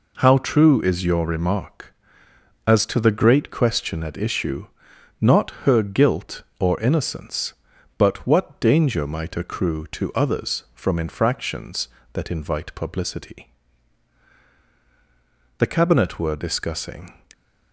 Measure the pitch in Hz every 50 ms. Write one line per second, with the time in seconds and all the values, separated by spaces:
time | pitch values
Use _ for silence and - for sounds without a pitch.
0 | _ _ _ - - 127 135 131 - - - 151 156 160 143 113 - 92 90 87
1 | 90 87 85 85 82 80 82 80 85 87 98 98 - - _ _ - - _ _
2 | _ _ _ _ _ _ _ _ _ _ _ _ _ 113 110 107 - - - 123
3 | 110 113 104 107 110 113 127 147 147 - - - 123 113 - - - - - 80
4 | 80 78 73 - 110 117 - - - 82 67 76 98 - _ _ _ _ - -
5 | - _ _ _ 113 113 143 196 - - - - - 143 127 117 104 101 98 127
6 | 143 123 82 - - - - - - _ _ _ 98 90 85 - 110 123 156 160
7 | - - - - - - - - - - - _ _ _ _ _ _ _ _ _
8 | 104 98 - - - 123 143 180 - - - _ - 113 131 165 160 139 - 85
9 | 73 71 78 82 80 82 - 90 87 - - - 98 85 80 78 78 - - -
10 | 98 80 - 113 143 139 98 - - - - - _ _ _ - - 98 87 82
11 | 80 80 - - 113 117 127 - - - - 60 53 - - - - - _ _
12 | _ _ _ - 80 - 87 80 76 - 80 76 73 - - - 82 80 - 92
13 | 87 - - 85 - - - - - _ _ _ _ _ _ _ _ _ _ _
14 | _ _ _ _ _ _ _ _ _ _ _ _ _ _ _ _ _ _ _ _
15 | _ _ _ _ _ _ _ _ _ _ _ _ 117 - - 165 170 175 175 131
16 | 95 - - - 85 78 78 76 - 80 - - - 82 78 - - - - -
17 | - - - _ _ _ - _ _ _ _ _ _ _